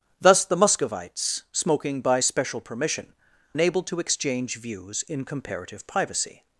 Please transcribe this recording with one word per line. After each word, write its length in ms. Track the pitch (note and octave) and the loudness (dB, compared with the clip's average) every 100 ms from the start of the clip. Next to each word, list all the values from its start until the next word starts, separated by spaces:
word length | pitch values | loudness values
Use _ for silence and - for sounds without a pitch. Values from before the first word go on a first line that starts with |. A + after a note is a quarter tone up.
| _ _ | _ _
Thus 260 | F#3 F#3+ | 8 8
the 120 | - F3 | 4 2
Muscovites, 840 | G3 - B2+ G2+ F2 - - - _ | 4 4 -2 -6 -10 -6 -4 -6 _
smoking 500 | - F3 D3 D3 C#3 | -4 0 0 0 -2
by 200 | B2+ B2+ | 2 2
special 420 | B2+ - C3 B2 | 2 0 -2 -6
permission, 540 | - A#2 D3+ - - _ _ _ _ | -8 -4 -4 -4 -10 _ _ _ _
enabled 360 | D3 F3 F3+ F3 | 0 2 2 -2
to 120 | E3+ | -6
exchange 600 | E3 - D3 B2+ B2+ A#2 | -2 -2 0 -2 -4 -8
views 440 | A#2 G2 F#2 G#2+ - | -8 -10 -8 -8 -6
in 160 | C#3+ C3 | -8 -6
comparative 600 | C#3+ - F2+ F2+ G#2 - | -8 -6 -8 -8 -16 -6
privacy. 600 | G3 E3+ - - - _ | -4 -2 -4 -6 -10 _